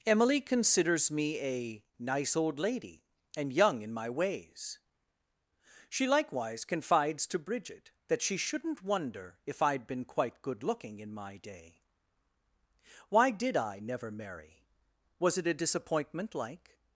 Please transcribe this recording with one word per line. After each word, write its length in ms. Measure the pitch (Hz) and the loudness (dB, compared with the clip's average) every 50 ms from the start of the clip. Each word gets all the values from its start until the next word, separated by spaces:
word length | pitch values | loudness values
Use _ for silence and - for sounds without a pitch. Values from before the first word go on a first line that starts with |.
| _ | _
Emily 360 | 220 214 214 233 254 285 285 | 4 6 6 6 6 4 2
considers 720 | 254 - 262 247 214 - - 196 165 170 170 156 - - | 2 0 0 4 6 6 6 6 4 4 4 4 4 2
me 280 | 151 151 151 151 156 - | 2 0 -2 -2 -2 -2
a 460 | 139 135 127 123 120 113 110 104 _ _ _ - | -4 -2 -2 -4 -4 -6 -8 -12 _ _ _ -10
"nice 360 | 120 127 131 143 143 127 - | -4 -2 -2 0 0 0 0
old 220 | 165 160 160 147 | 2 0 0 0
lady, 460 | 135 160 214 254 226 - 92 82 - _ _ _ _ _ _ - | 0 -2 -2 -2 -4 -8 -12 -18 -20 _ _ _ _ _ _ -6
and 160 | 156 143 139 127 | -4 -4 0 4
young 300 | 156 202 208 151 113 107 | 6 6 6 4 0 -6
in 100 | 110 113 | -6 -6
my 160 | 113 113 120 | -4 -4 -4
ways". 720 | 123 143 175 196 175 110 85 80 _ - - - - - _ _ _ _ _ _ _ _ _ _ _ _ _ _ _ _ _ _ - - - _ | 0 0 0 0 0 -6 -8 -14 _ -12 -12 -12 -12 -14 _ _ _ _ _ _ _ _ _ _ _ _ _ _ _ _ _ _ -20 -20 -18 _
She 180 | - - 262 | -2 -2 2
likewise 580 | 254 277 302 302 - - 127 113 113 113 113 - | 4 4 2 2 0 -4 -4 -4 -4 -6 -8 -4
confides 600 | - 180 165 143 - 175 156 147 151 160 143 - | -4 -4 -4 2 4 4 4 4 2 0 -2 -4
to 100 | - - | -2 -2
Bridget 540 | 175 147 175 233 247 175 - 87 95 _ - _ _ _ | -4 -2 -2 -6 -6 -6 -10 -16 -16 _ -20 _ _ _
that 140 | _ 165 156 | _ 0 0
she 140 | - - 202 | 2 -2 -2
shouldn't 460 | 175 - - - 294 - 330 - - | -2 -2 -2 -4 -4 -4 -4 -6 -4
wonder 580 | 185 190 202 190 156 123 98 101 92 90 - _ _ | -2 -2 0 0 0 -4 -6 -8 -14 -14 -18 _ _
if 160 | - 135 - | -10 0 2
I'd 240 | 160 147 143 135 113 | 2 2 2 0 -4
been 200 | - 135 127 123 | -6 -6 -6 -6
quite 360 | - - - 135 117 - _ | -4 -2 -2 -2 -2 -4 _
good 220 | - 139 123 101 123 | -8 -8 -6 -4 -4
looking 360 | 190 233 226 - 110 107 101 | -4 -4 -4 -6 -14 -12 -12
in 140 | 107 107 107 | -12 -10 -10
my 240 | 107 101 98 98 | -10 -10 -12 -12
day. 460 | 92 - 107 98 87 82 82 82 _ _ _ _ _ _ _ _ _ _ _ _ _ _ _ _ _ _ _ _ _ _ - - - - _ | -14 -14 -16 -16 -16 -18 -20 _ _ _ _ _ _ _ _ _ _ _ _ _ _ _ _ _ _ _ _ _ _ _ -20 -20 -20 -10 _
Why 200 | 196 220 247 269 | 4 4 4 4
did 260 | 220 180 226 262 214 | 2 0 -4 0 0
I 240 | 147 117 104 98 98 | 0 0 -2 -6 -8
never 300 | 104 113 123 120 120 110 | -6 -6 -6 -6 -6 -10
marry? 560 | 107 104 107 98 92 82 76 78 - _ _ _ _ _ _ _ _ _ _ _ _ _ | -10 -10 -10 -10 -12 -12 -14 -18 -20 _ _ _ _ _ _ _ _ _ _ _ _ _
Was 180 | 170 180 165 | 2 2 2
it 80 | 190 160 | 2 0
a 80 | 170 165 | -2 -2
disappointment 800 | 143 170 151 - 165 - - 165 151 143 _ - 160 202 220 - | 0 0 0 0 -2 -2 0 -2 -2 -2 _ -6 -8 -8 -6 -6
like? 460 | 147 117 113 156 - _ - _ _ _ _ _ | -6 -6 -6 -10 -18 _ -20 _ _ _ _ _